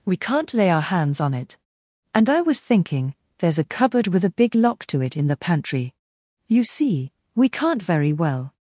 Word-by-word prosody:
"We 185 Hz, -3 st, 0 dB
can't 290 Hz, -, -2 dB
lay 205 Hz, -5 st, +4 dB
our 160 Hz, -2 st, +3 dB
hands 155 Hz, -2 st, -1 dB
on 145 Hz, -2 st, 0 dB
it. 125 Hz, 0 st, -9 dB, 0.6 s
And 220 Hz, +2 st, +4 dB
I 310 Hz, +5 st, +4 dB
was 310 Hz, -7 st, +1 dB
thinking.... 145 Hz, -, 0 dB, 0.3 s
There's 165 Hz, -3 st, +1 dB
a -, -, +2 dB
cupboard 245 Hz, -, +1 dB
with 190 Hz, +1 st, +1 dB
a 195 Hz, -, +2 dB
big 235 Hz, +2 st, +2 dB
lock 235 Hz, +1 st, +2 dB
to 145 Hz, -, -2 dB
it 130 Hz, +2 st, -3 dB
in 145 Hz, 0 st, 0 dB
the 145 Hz, -1 st, 0 dB
pantry.... 140 Hz, -6 st, -2 dB, 0.5 s
You 235 Hz, +2 st, +4 dB
see, 205 Hz, -, -1 dB, 0.2 s
we 255 Hz, +3 st, +5 dB
can't 315 Hz, -7 st, -1 dB
very 150 Hz, -4 st, +1 dB
well...." 140 Hz, -4 st, -3 dB
175 Hz, 200 wpm, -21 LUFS, 145-235 Hz, 0.6 s, we